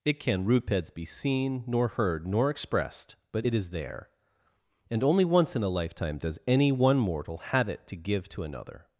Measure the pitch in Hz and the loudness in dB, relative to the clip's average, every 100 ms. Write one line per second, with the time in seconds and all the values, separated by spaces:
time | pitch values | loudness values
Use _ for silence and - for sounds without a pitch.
0 | 147 147 - 95 95 123 113 98 82 85 | -2 -2 0 0 4 2 2 -2 -2 -10
1 | 82 - - 131 135 131 120 120 120 - | -10 -4 -2 0 0 -4 -2 0 0 2
2 | 101 80 85 104 139 151 - 101 69 - | 0 0 0 2 0 -2 -2 -2 -2 -8
3 | - - _ 107 120 113 90 85 67 - | -16 -20 _ -2 0 0 -2 -6 -6 -10
4 | - _ _ _ _ _ _ _ _ 113 | -14 _ _ _ _ _ _ _ _ 0
5 | 135 190 180 175 160 123 98 90 85 - | 4 4 6 4 4 0 0 0 -2 -4
6 | 82 76 80 78 - 131 143 131 131 139 | -4 -2 -4 -4 2 4 4 4 4 4
7 | 101 78 76 82 - 131 104 71 - 90 | 2 -2 -6 -10 -2 -2 -2 -6 -10 -10
8 | 90 101 - - 78 65 50 - - | -2 -2 -4 -8 -8 -8 -12 -16 -20